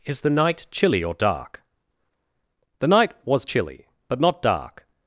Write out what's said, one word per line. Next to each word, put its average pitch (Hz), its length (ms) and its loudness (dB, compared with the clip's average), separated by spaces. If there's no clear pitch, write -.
Is 143 180 -6
the 147 80 0
night 156 420 0
chilly 135 320 0
or 85 100 -4
dark? 85 500 -4
The 135 80 -2
night 208 260 4
was 131 220 0
chilly, 76 440 -4
but 131 120 -4
not 170 220 2
dark. 80 460 -2